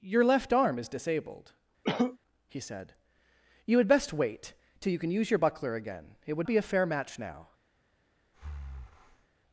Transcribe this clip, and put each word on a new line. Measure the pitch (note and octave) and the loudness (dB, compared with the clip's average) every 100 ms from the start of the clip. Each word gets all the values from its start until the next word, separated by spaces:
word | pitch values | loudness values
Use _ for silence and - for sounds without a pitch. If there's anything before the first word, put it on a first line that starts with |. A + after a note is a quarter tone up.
"Your | F#3+ A3+ | 2 4
left | A#3+ C4+ - | 6 4 4
arm | A#3+ B3 A#2+ | 4 4 0
is | A#2 | -6
disabled," | C3 E3 D#3+ - G2 - _ _ _ - - B3 B3+ _ _ _ | -6 -2 -2 -4 -16 -18 _ _ _ -4 0 0 -2 _ _ _
he | C#3 | -12
said. | - G2+ F#2+ _ _ _ _ _ _ _ - | -10 -12 -12 _ _ _ _ _ _ _ 2
"You | A#3+ | 4
had | G3+ | 6
best | C#4 - | 4 2
wait | D3+ B2 A2 - - _ _ | -2 -2 -2 -16 -20 _ _
till | G3 | -4
you | E3+ | -2
can | E3 | -2
use | G3 A3 | -2 0
your | G3+ | 2
buckler | D#3 - C3+ A2+ | 2 0 -6 -6
again; | G#2+ F2+ D2+ - - | -8 -12 -16 -16 -8
it | D3+ | -4
would | E3+ | 0
be | A3 | 0
a | |
fair | G3+ F#3+ F3+ | 2 0 0
match | D3 C3 - | -2 -6 -10
now." | G2+ D2 E2 _ _ _ _ _ _ _ _ _ D2 C#2+ C2+ C2+ A#1 - - _ _ _ _ | -12 -12 -20 _ _ _ _ _ _ _ _ _ -12 -10 -12 -14 -16 -20 -20 _ _ _ _